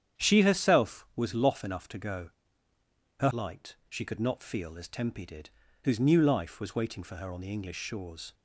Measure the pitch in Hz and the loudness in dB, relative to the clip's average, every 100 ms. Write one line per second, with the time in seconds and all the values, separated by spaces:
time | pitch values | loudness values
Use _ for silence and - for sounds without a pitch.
0 | _ _ - 208 196 185 - 160 107 - | _ _ 4 6 6 4 6 6 6 -6
1 | - - 117 117 131 - 104 92 - 101 | -12 -4 -2 2 2 2 -8 -8 -8 -10
2 | 107 95 82 _ _ _ _ _ _ _ | -6 -8 -10 _ _ _ _ _ _ _
3 | _ _ 139 120 92 87 - - _ - | _ _ 0 0 -6 -8 -18 -20 _ -10
4 | 107 104 117 - - 107 82 82 85 - | -8 -2 -2 -2 -6 -6 -6 -10 -12 -6
5 | 120 - 87 78 - _ _ _ 139 110 | -4 -6 -12 -14 -16 _ _ _ -2 2
6 | 139 170 147 120 82 - 101 117 113 - | 4 6 6 2 -2 -8 -6 -4 -4 -6
7 | 87 87 92 90 95 104 92 82 - 98 | -12 -10 -8 -8 -6 -6 -6 -8 -8 -8
8 | 90 82 - _ | -10 -12 -16 _